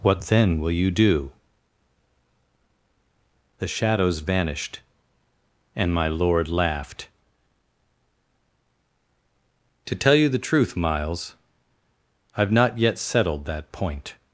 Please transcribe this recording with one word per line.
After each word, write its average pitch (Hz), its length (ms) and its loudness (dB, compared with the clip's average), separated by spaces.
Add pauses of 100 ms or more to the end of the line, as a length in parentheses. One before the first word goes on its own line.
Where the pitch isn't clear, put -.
"What 95 220 2
then 104 380 2
will 82 120 -2
you 90 200 2
do?" 85 420 2 (2250)
The 95 100 -6
shadows 95 520 0
vanished, 82 600 -4 (960)
and 87 180 -2
my 80 140 0
lord 82 400 0
laughed. 82 600 -4 (2750)
"To - 100 -6
tell 139 200 4
you 151 140 4
the 127 80 -2
truth, 131 380 0
Miles, 80 600 -4 (1000)
I've 101 140 0
not 120 260 2
yet 113 200 0
settled 80 480 -2
that 78 260 -8
point. 76 440 -8 (180)